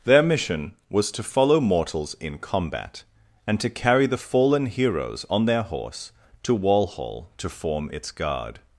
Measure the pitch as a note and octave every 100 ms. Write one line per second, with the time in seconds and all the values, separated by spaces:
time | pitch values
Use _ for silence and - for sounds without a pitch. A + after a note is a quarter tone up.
0 | A#2+ C#3 D#3+ D#3 - D#2+ D2 - _ G2
1 | G2+ - - - C3+ D#3 A#2+ F2 D#2+ D#2+
2 | D2+ - D#2 D2 - G2 E2 A#1 G1+ -
3 | - _ _ _ - G#2+ A#2+ - B2 B2+
4 | C3+ B2+ - B2+ C3+ C#3+ C3 B2+ B2+ E2
5 | B1 A1 - G#2 A2+ A#2 A2 C#2+ A1+ -
6 | - _ _ - - A#2 F#2+ G2+ F#2+ -
7 | A#1+ A1 - - F2+ - E2 D2+ D2 C#2+
8 | - - D#2 C2 A1+ A1 _